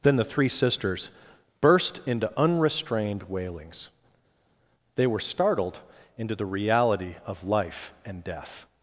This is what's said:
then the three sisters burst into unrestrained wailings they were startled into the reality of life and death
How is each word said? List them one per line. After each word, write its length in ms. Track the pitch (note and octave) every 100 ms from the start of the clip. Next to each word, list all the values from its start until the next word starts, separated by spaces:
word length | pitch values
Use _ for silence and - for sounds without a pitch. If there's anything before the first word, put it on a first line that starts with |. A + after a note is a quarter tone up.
then 120 | C#3+
the 100 | C3+
three 240 | A2 - C3+
sisters 640 | - B2+ - F#2+ F2+ - - - - _ _
burst 420 | D3 F3+ - -
into 260 | - A#2+ - -
unrestrained 840 | D#3 E3+ D#3 - - A2+ G#2 G2+
wailings 640 | F2+ F#2+ F#2 E2+ D#2+ - - _ _ _ _ _ _ _ _ _ _ -
they 120 | B2+
were 120 | G#2+
startled 600 | - - G3 D3 F2+ - - - - -
into 180 | A2 G#2+
the 100 | G2+
reality 720 | G2 G#2 A2+ A#2+ G2 F2+ E2 -
of 180 | G2
life 500 | F#2+ G#2 F2 - - - -
and 180 | F#2
death 420 | E2+ D#2+ - - - _